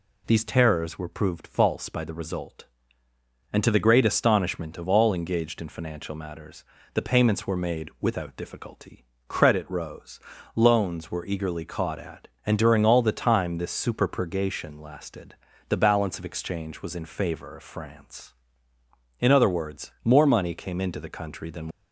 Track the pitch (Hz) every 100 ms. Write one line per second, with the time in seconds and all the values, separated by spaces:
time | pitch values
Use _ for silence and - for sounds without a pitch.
0 | _ _ - 113 - 127 123 87 82 -
1 | 90 - 98 85 - - 104 73 - 95
2 | 82 82 80 85 73 - - _ _ _
3 | _ _ _ _ _ 107 107 107 107 120
4 | 117 - 120 107 87 - 80 87 87 101
5 | 113 90 85 87 80 - 85 - 80 78
6 | - 78 78 76 76 - _ _ _ -
7 | - 123 120 98 - 90 87 80 78 _
8 | 98 92 76 - 82 76 76 - - -
9 | _ _ _ - 139 98 - 90 80 76
10 | - - - - - - 117 117 95 85
11 | - 87 95 98 95 85 80 - 87 76
12 | 78 80 - _ - 104 113 110 107 123
13 | 113 - - 107 90 85 87 - - 110
14 | 95 - 87 95 98 - 80 76 76 76
15 | - - - - _ _ _ 98 107 104
16 | 101 92 87 - - 87 80 - 87 85
17 | 80 - 92 80 73 76 - - 78 73
18 | - - - _ _ _ _ _ _ _
19 | _ _ 123 139 110 87 78 76 - _
20 | 117 131 151 113 87 85 - 87 95 87
21 | 80 - 82 - 82 82 80 - _